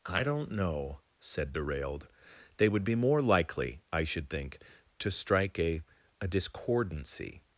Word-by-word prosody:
"I - - +1
don't 145 +2 -2
know," 75 -9 -3 0.2
said 70 -2 -1
Derailed. 70 0 -4 0.5
"They 105 - +7
would 105 -2 0
be 115 - +1
more 130 +6 +4
likely, 100 - +2
I 80 -1 +1
should 80 -2 -3
think, 70 -1 -7 0.4
to - - 0
strike 95 0 +3
a 80 -1 0 0.4
a 100 - -3
discordancy. 95 - +1
90 Hz, 145 wpm, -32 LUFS, 75-110 Hz, 0.5 s, They